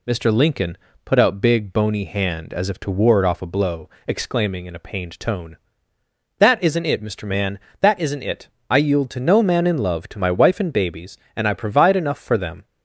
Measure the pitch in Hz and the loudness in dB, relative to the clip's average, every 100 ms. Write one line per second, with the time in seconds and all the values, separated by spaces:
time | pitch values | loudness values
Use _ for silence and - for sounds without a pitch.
0 | - 120 117 110 156 - 87 85 _ _ | -4 0 2 2 2 0 -6 -6 _ _
1 | - 127 104 98 120 117 104 110 107 107 | -2 2 2 2 2 2 0 0 0 -2
2 | 90 104 92 80 82 - 95 95 - 92 | -4 -4 -2 -4 -8 -6 -6 -6 -6 2
3 | 113 107 92 85 87 98 95 82 80 _ | 4 4 2 -2 -4 -2 -2 -4 -12 _
4 | - 110 - 127 104 92 87 87 - 98 | -8 -8 -4 -2 -2 -4 -10 -14 -10 -8
5 | 87 - - 95 82 80 _ _ _ _ | -8 -8 -4 -4 -6 -18 _ _ _ _
6 | _ _ _ _ 220 247 175 156 165 113 | _ _ _ _ 2 2 0 0 -2 -4
7 | 104 - 104 98 98 98 _ _ 202 202 | -6 -10 -4 -2 -2 -4 _ _ 2 2
8 | 156 143 95 87 - _ _ 135 151 143 | -4 -4 -6 -8 -10 _ _ 2 4 2
9 | 131 127 131 214 202 175 175 160 98 85 | 0 -2 2 4 4 2 2 0 0 -2
10 | - 104 92 92 135 - 185 110 90 80 | -6 -2 0 4 4 4 -2 0 -2 -4
11 | 90 - _ - 110 101 107 127 175 190 | -16 -20 _ -4 -2 -2 0 4 4 4
12 | 151 147 - 110 87 85 _ _ | -2 -6 -2 -2 -2 -10 _ _